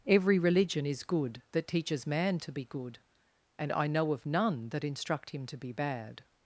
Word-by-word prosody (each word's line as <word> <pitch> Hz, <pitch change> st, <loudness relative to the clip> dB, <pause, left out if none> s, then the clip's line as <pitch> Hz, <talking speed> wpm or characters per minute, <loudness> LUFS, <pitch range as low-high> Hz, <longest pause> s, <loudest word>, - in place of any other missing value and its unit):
Every 200 Hz, -1 st, +7 dB
religion 175 Hz, -3 st, +4 dB
is 140 Hz, -3 st, -2 dB
good 130 Hz, -8 st, -1 dB
that 165 Hz, -, 0 dB
teaches 155 Hz, -6 st, -1 dB
man 170 Hz, +5 st, +2 dB
to -, -, -9 dB
be 140 Hz, -1 st, -6 dB
good; 125 Hz, -2 st, -9 dB, 0.6 s
and 150 Hz, -1 st, -3 dB
I 150 Hz, -, +2 dB
know 155 Hz, 0 st, +2 dB
of 135 Hz, -, -8 dB
none 155 Hz, -, +1 dB
that 150 Hz, +5 st, -4 dB
instruct 145 Hz, +1 st, -3 dB
him 140 Hz, -3 st, -8 dB
to 135 Hz, +4 st, -10 dB
be 125 Hz, 0 st, -9 dB
bad. 130 Hz, -5 st, -5 dB
150 Hz, 195 wpm, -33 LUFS, 135-170 Hz, 0.6 s, Every